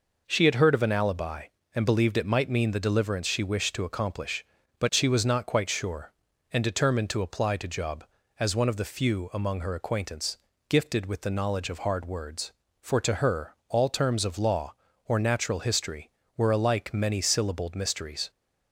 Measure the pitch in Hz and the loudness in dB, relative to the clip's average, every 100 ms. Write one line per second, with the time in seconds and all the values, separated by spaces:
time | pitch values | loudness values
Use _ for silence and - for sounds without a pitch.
0 | _ _ _ - 160 123 156 147 117 104 | _ _ _ 4 4 6 4 6 2 2
1 | 104 90 82 78 - _ _ - 107 113 | 2 0 -6 -8 -12 _ _ 0 2 4
2 | 117 107 95 120 135 120 117 101 104 107 | 4 2 0 0 2 0 2 0 2 2
3 | 104 95 85 - 98 101 - - 90 - | 2 -2 -2 -2 -2 0 -2 -4 -4 -2
4 | 104 - 76 - - _ _ _ 120 - | -4 -4 -8 -8 -10 _ _ _ 0 2
5 | 135 123 117 123 - 113 98 - 101 78 | 4 2 2 0 0 0 0 -4 -4 -6
6 | - _ _ _ _ 123 113 - 139 120 | -12 _ _ _ _ -2 0 2 2 2
7 | 107 110 92 - 110 101 90 87 80 78 | 0 -2 -4 0 0 0 -4 -6 -6 -6
8 | - _ _ _ 110 104 123 104 101 - | -12 _ _ _ -2 2 0 0 -6 0
9 | 127 101 90 104 101 95 90 87 - 110 | 0 0 -2 -4 -2 -2 -4 -4 -2 -4
10 | 92 80 - - _ _ _ 147 - 113 | -4 -6 -6 -8 _ _ _ 0 2 -4
11 | 98 98 101 98 101 98 90 90 101 95 | -2 -4 -2 0 0 -2 -4 -4 -2 -2
12 | 87 90 76 80 - _ _ _ - 127 | -4 -8 -8 -10 -12 _ _ _ 0 0
13 | - 107 139 82 76 _ _ 117 127 - | 2 2 0 0 -6 _ _ 0 2 2
14 | 135 117 98 90 107 90 71 - _ _ | 0 0 -2 0 0 0 -4 -14 _ _
15 | - 113 110 120 - 92 120 104 - 76 | 0 2 2 0 0 -2 0 -2 -4 -10
16 | - _ _ - 113 110 113 113 - 107 | -14 _ _ 0 2 4 2 0 -2 -2
17 | 104 101 - - 101 90 87 95 95 - | 0 0 0 0 0 -2 -6 -4 -4 -4
18 | 78 76 - _ _ _ _ | -8 -8 -10 _ _ _ _